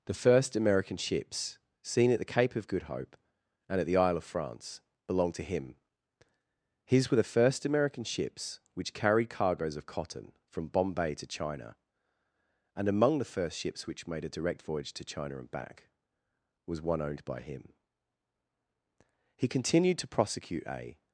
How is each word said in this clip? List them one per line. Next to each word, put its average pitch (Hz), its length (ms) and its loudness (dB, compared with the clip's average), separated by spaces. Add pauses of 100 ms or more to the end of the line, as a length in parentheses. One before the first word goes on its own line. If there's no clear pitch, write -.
The 104 100 -4
first 127 400 6
American 101 420 2
ships, - 640 -4 (240)
seen 123 260 4
at 123 80 4
the - 160 -6
Cape 123 220 2
of 107 120 -4
Good 90 160 -2
Hope 65 320 -10 (540)
and 95 100 0
at 80 60 2
the 90 120 4
Isle 92 200 4
of 78 60 -6
France, - 580 -8 (240)
belonged 90 300 0
to 80 80 -8
him. 80 320 -6 (1120)
His 127 240 4
were 135 60 6
the - 180 0
first 127 320 4
American 143 360 0
ships - 560 -6 (140)
which - 220 -8
carried 113 340 4
cargoes 82 480 0
of 73 80 -10
cotton 60 480 -8 (160)
from 80 200 -8
Bombay 85 480 0
to - 100 -12
China; 69 500 -8 (1000)
and 101 140 0
among 117 300 4
the 120 120 -4
first 85 280 -4
ships - 280 -6
which - 220 -10
made 80 160 -6
a 80 60 -8
direct 80 320 -4
voyage 76 320 -6
to - 100 -12
China 69 340 -8
and 64 120 -14
back, - 400 -12 (760)
was 85 140 -6
one 80 220 0
owned 73 240 -6
by 62 160 -6
him. 65 320 -14 (1600)
He 127 120 0
continued 170 500 4
to - 100 -10
prosecute - 580 -2
a 62 300 -10 (180)